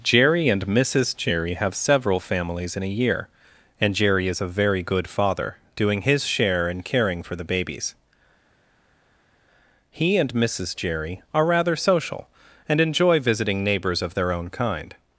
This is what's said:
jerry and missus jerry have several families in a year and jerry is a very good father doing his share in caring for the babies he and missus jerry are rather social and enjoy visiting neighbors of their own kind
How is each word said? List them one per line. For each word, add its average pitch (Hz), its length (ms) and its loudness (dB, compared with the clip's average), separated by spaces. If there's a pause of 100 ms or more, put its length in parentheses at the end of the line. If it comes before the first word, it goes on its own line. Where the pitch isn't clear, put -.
jerry 147 460 4
and 98 180 0
missus 123 460 0
jerry 85 400 -2
have 95 220 -4
several 117 440 2
families 87 560 -4
in 98 60 -4
a 95 80 -4
year 104 380 -2 (520)
and 104 140 2
jerry 95 340 2
is 87 140 -2
a 98 60 -2
very 98 340 0
good 90 260 -2
father 95 500 -2 (180)
doing 104 260 0
his 139 220 0
share 92 460 0
in 90 120 -6
caring 98 400 -2
for - 140 -10
the 85 100 -10
babies 90 480 -6 (2000)
he 180 260 0
and 135 180 0
missus 117 400 -2
jerry 80 480 -4 (100)
are 156 140 2
rather 170 300 2
social - 520 0 (400)
and 156 120 4
enjoy 160 400 4
visiting 107 420 0
neighbors 95 400 0
of 85 120 -6
their 90 180 0
own 87 180 -4
kind 90 460 -4 (220)